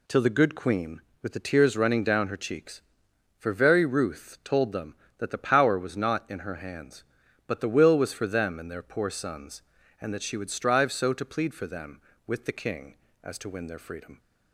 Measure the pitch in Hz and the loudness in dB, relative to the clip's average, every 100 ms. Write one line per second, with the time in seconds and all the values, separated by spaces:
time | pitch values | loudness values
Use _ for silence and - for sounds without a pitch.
0 | _ 139 120 104 151 147 127 98 80 80 | _ 4 4 4 2 2 0 0 -2 -10
1 | _ _ 117 113 - 139 143 110 113 117 | _ _ -10 -8 0 4 6 4 2 2
2 | 104 107 98 98 - 80 - - _ _ | 2 0 0 -6 -8 -10 -12 -20 _ _
3 | _ _ _ _ 113 98 139 175 156 135 | _ _ _ _ -6 4 6 6 4 2
4 | 113 - - - - 139 123 95 78 - | 0 -2 -18 -20 0 0 2 -4 -8 -16
5 | _ _ 113 - - 139 131 95 90 92 | _ _ -8 -6 2 4 4 2 -2 -2
6 | 113 113 - 95 95 87 95 87 65 - | -2 -2 -6 -10 -10 -10 -10 -12 -14 -18
7 | _ _ _ _ - 117 117 123 160 156 | _ _ _ _ -8 -4 2 6 8 6
8 | 127 - 104 110 104 80 85 87 - - | 2 -2 -2 0 0 -4 -10 -10 -8 -4
9 | 101 - 95 78 71 - _ _ _ _ | -4 -4 -8 -10 -14 -18 _ _ _ _
10 | 110 101 - 110 98 - 123 127 135 - | -8 -6 -6 -6 -6 -2 2 2 2 0
11 | 127 127 135 - 156 - 90 85 76 71 | -2 -2 -6 -4 -4 -6 -8 -8 -12 -16
12 | _ _ - 113 - - 120 80 67 55 | _ _ -6 -6 -4 -6 -6 -6 -12 -20
13 | _ _ - - 104 92 85 80 - 80 | _ _ -14 -12 -10 -10 -10 -12 -12 -14
14 | - - _ _ _ | -14 -20 _ _ _